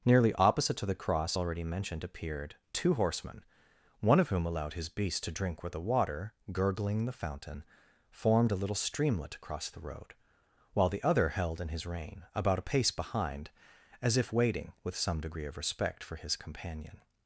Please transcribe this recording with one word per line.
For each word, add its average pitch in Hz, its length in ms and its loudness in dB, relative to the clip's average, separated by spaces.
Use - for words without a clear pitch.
Nearly 123 300 8
opposite 107 440 4
to - 100 4
the 95 80 6
cross 82 420 0
already 85 300 -2
mentioned 92 400 -4
appeared 76 500 -6
two 170 240 2
horsemen, - 480 -2
one 131 220 6
of 170 80 2
whom 87 180 2
allowed 80 300 -4
his 80 160 -6
beast - 340 -4
to 85 60 -4
drink 85 320 -4
where 87 80 -4
the 82 100 -6
water, 95 540 -2
gurgling 101 540 0
the 123 60 -6
fountain, 76 520 -8
formed 113 420 4
a 95 40 0
little 98 180 -2
streamlet 104 600 -2
across - 340 -8
the 85 100 -14
road, 71 320 -12
while 92 160 6
the 98 120 -4
other 135 280 4
held 85 320 -2
in 82 60 -4
his 82 180 -6
rein 85 380 -8
about 95 240 2
a - 100 -8
pace 135 220 2
behind, 76 580 -4
as 123 160 2
if 113 160 -2
waiting 95 400 0
with 90 100 -4
some 82 240 0
degree 78 280 -6
of 73 100 -8
respect - 480 -4
for 80 120 -8
his - 200 -4
companion. 80 640 -10